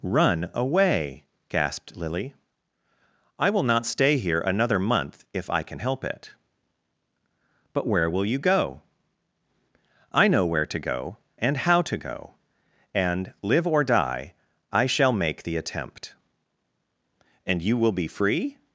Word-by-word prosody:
"Run 85 +1 +2
away!" 125 - +1 0.2
gasped - - -2
Lily. 85 - -5 1.0
"I 200 - +3
will 205 -2 +1
not 115 -1 +2
stay 135 +5 +3
here 85 -9 0
another 100 +3 +1
month 115 +6 -1
if - - -6
I - - +1
can - - -12
help 130 +1 -4
it." - - -7 1.4
"But - - -1
where 80 0 +2
will 95 +3 -1
you 120 +6 0
go?" 185 +7 +1 1.3
"I - - +6
know 90 - +4
where 80 -2 +1
to - - -5
go, 60 - -5 0.2
and 135 +5 +1
how 175 +3 +4
to - - -4
go; - - -11 0.6
and, 90 -1 -1
live 160 - +2
or 150 -3 +3
die, 115 - 0 0.4
I - - +4
shall 130 0 +4
make 85 -9 -1
the 85 -1 -4
attempt." 80 - -7 1.3
"And 90 -2 0
you 110 +8 +1
will 115 -1 +3
be 90 -3 -2
free?" 105 - -1
115 Hz, 140 wpm, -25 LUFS, 90-135 Hz, 1.4 s, I